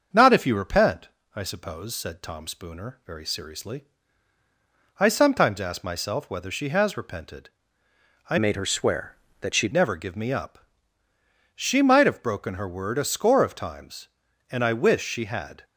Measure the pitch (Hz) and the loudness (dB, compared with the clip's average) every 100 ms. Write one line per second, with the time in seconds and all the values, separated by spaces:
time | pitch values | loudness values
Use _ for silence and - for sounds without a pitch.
0 | _ 202 254 220 135 101 98 190 202 87 | _ 8 8 8 4 -2 2 4 4 2
1 | - _ _ - 95 98 - 80 107 - | -14 _ _ -10 -10 -10 -12 -12 -10 -8
2 | 92 82 - 80 80 - 87 82 110 - | -10 -10 -12 -12 -12 -12 -14 -12 -14 -16
3 | - 80 78 - 78 76 98 135 _ _ | -16 -12 -8 -8 -10 -14 -12 -12 _ _
4 | _ _ _ _ _ _ _ _ _ - | _ _ _ _ _ _ _ _ _ 2
5 | 208 - 285 - 143 101 92 87 92 87 | 2 6 4 6 2 2 -6 -6 -6 -6
6 | - 117 - 92 95 - 143 180 208 - | -4 -6 -6 -8 -8 -8 -4 -2 -2 -4
7 | - 87 78 71 - _ _ _ _ _ | -10 -14 -14 -18 -20 _ _ _ _ _
8 | _ _ - 143 107 98 95 - 117 78 | _ _ -4 0 0 0 -4 0 0 0
9 | - _ _ _ 98 - 107 147 147 85 | -6 _ _ _ -4 -2 0 0 0 -2
10 | 98 95 113 127 76 _ _ _ _ _ | -8 -6 -4 -4 -8 _ _ _ _ _
11 | _ _ _ _ _ - - 262 277 262 | _ _ _ _ _ -8 0 4 6 6
12 | 262 - 120 101 - 92 98 90 95 127 | 6 2 -4 -4 -6 -6 -8 -6 -4 -2
13 | 131 - 214 262 135 - 90 71 - - | -4 0 4 4 2 -2 -10 -10 -18 -20
14 | - _ _ _ _ 127 120 113 190 165 | -20 _ _ _ _ -2 0 2 2 2
15 | - - 107 117 71 69 _ | -2 -8 -6 -6 -8 -16 _